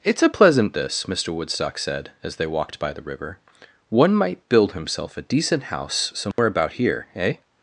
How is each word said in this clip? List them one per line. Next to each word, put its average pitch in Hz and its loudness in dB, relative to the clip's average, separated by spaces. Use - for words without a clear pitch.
"It's 233 2
a 330 6
pleasant 147 6
this," - -4
Mister 90 -4
Woodstock 80 -4
said, 71 -6
as - -10
they 80 -4
walked 78 -4
by 73 -4
the 73 -12
river. 71 -12
"One 156 4
might 185 -2
build 110 6
himself 78 -8
a 76 -8
decent 147 -2
house - -4
somewhere 110 -2
about 82 0
here, 98 -2
eh?" 92 0